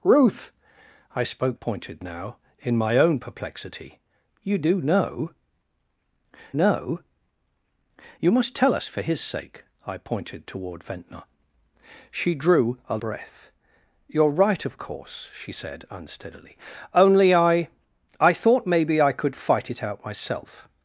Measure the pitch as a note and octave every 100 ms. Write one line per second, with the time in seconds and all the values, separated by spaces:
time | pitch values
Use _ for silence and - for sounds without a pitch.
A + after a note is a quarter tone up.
0 | F3 C#4 A#3+ - - _ _ _ _ _
1 | _ - B2 - C3 A#2 - G2 - E2
2 | F2+ E2+ G2 - _ _ B2 A#2 A2 A#2+
3 | E3+ C#3 - - E2 - - - C#2 _
4 | _ _ _ _ F#3+ G3+ D3+ G3 C#3 F#3+
5 | G2+ D#2 D3+ _ _ _ _ _ _ _
6 | _ _ _ - - C#3 G3 C3 E2 E3+
7 | _ _ _ _ _ _ _ _ _ _
8 | - - E3 A#3+ A#3+ - C4+ D#3+ - -
9 | G2+ D#3 - D#2 D2 - _ _ - F#2
10 | - A2 F2 E2+ - G2 F#2 E2+ - F2+
11 | - E2 - _ _ _ _ _ - -
12 | _ - F3 D3+ D#3 E3+ A#2 B2+ - A2+
13 | A2 - - - - _ _ _ _ _
14 | _ D3+ D3+ D3 G3+ G3 C3 - - D2+
15 | - - - - - - E2 D2 - F#2+
16 | D2+ - E2+ F2+ - _ - - - F3
17 | G3 F#3+ F#3+ F3 E3+ E3+ D#3+ _ _ _
18 | _ _ D#3+ E3+ A3+ B3 G#3+ F3 D#3 D#3
19 | C#3+ C3+ C#3+ - - A#2 - A#2+ G#2+ G2+
20 | G#2+ G#2 - F#2+ - - - _